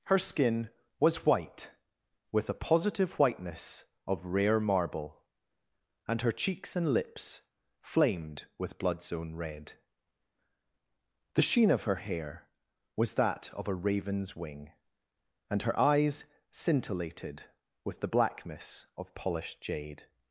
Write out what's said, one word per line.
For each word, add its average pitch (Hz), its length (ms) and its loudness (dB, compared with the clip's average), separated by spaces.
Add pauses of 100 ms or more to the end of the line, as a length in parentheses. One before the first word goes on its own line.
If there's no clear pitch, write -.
Her 190 140 4
skin 117 500 2 (300)
was - 260 2
white 101 460 2 (600)
with 107 180 2
a 101 60 -2
positive 180 680 2
whiteness 90 640 0 (220)
of 90 200 -2
rare 101 320 4
marble 85 680 -2 (800)
and 117 140 -2
her 120 100 2
cheeks - 440 -2
and 170 180 0
lips - 500 -2 (380)
flamed 87 680 0 (100)
with - 220 -4
blood's 87 320 -2
own 82 240 -6
red. 78 380 -8 (1600)
The - 60 4
sheen 226 280 4
of 127 140 2
her 98 140 2
hair 82 520 -6 (460)
was 113 200 0
that - 380 0
of 101 140 -6
a 98 80 0
raven's 98 600 -2
wing, 76 380 -10 (760)
and 104 140 0
her 113 160 0
eyes 147 460 2 (260)
scintillated 87 920 -2 (420)
with - 160 -4
the 101 60 -2
blackness - 800 -2 (100)
of - 180 -10
polished - 460 -4
jade. 76 460 -8 (240)